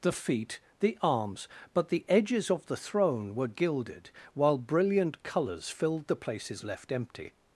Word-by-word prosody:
The 180 Hz, -, +3 dB
feet, 115 Hz, -8 st, -3 dB, 0.2 s
the 205 Hz, 0 st, +2 dB
arms, 110 Hz, -, 0 dB, 0.3 s
but 175 Hz, -1 st, +2 dB
the 170 Hz, -1 st, 0 dB
edges 210 Hz, +2 st, +4 dB
of 185 Hz, -3 st, +1 dB
the -, -, -4 dB
throne 120 Hz, -, 0 dB
were 130 Hz, +1 st, 0 dB
gilded, 135 Hz, +1 st, -2 dB, 0.2 s
while 145 Hz, 0 st, +5 dB
brilliant 170 Hz, +5 st, +2 dB
colours -, -, -3 dB
filled 160 Hz, -1 st, -2 dB
the -, -, +2 dB
places -, -, -7 dB
left -, -, -8 dB
empty. 125 Hz, -3 st, -6 dB
160 Hz, 160 wpm, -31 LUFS, 125-185 Hz, 0.3 s, while